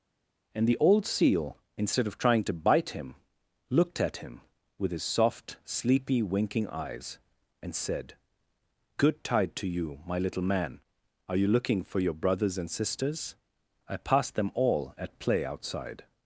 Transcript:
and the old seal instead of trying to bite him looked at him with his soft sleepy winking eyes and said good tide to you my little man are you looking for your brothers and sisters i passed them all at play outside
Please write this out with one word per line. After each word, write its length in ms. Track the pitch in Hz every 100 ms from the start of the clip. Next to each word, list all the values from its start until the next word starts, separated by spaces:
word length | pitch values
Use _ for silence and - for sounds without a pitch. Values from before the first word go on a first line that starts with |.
| _ _ _ _ _
and 120 | 110 113
the 100 | 120
old 280 | 160 208
seal 520 | - - 135 92 73 - _ -
instead 300 | 104 - 110
of 100 | -
trying 260 | 123 117
to 80 | 104
bite 380 | 85 90 151 -
him 240 | 95 67 - _ _ _ _ _
looked 320 | 131 - -
at 160 | 82 -
him 240 | 71 58 _ _ _ _
with 140 | 95
his 100 | 85
soft 540 | - - 113 - - -
sleepy 580 | - - 120 135 135 127
winking 460 | 101 98 107 113 110
eyes 500 | 80 73 60 - - _ _ _ _
and 120 | 90
said 400 | 82 - 80 64 - _ _ _ _ _ _ _ -
good 280 | 147 151
tide 320 | - 117 92 -
to 100 | 98
you 340 | 87 80 71 80
my 120 | 90
little 240 | 92 -
man 380 | 92 95 73 60 _ _ _ _ -
are 80 | 92
you 120 | 101
looking 340 | 117 - 101
for 160 | - 98
your 160 | 90
brothers 440 | 80 92 95 104 90
and 120 | 85
sisters 640 | - 110 - 139 160 - - _ _ _ _ -
i 80 | 98
passed 400 | - 139 131 -
them 160 | 101
all 400 | - 127 80 67 -
at 220 | 90 _
play 260 | - 101
outside 600 | 67 71 - 80 62 60 - _